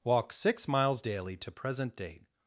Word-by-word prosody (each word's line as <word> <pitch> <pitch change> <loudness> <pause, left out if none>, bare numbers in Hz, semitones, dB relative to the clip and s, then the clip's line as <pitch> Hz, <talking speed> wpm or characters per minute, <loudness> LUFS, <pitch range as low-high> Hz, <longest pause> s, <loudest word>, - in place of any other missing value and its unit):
Walk 120 -1 +3
six 225 +3 +1
miles 135 -3 +3
daily 95 -4 -4
to - - -9
present 130 -2 -4
date. 85 -3 -11
125 Hz, 170 wpm, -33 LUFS, 100-135 Hz, -, Walk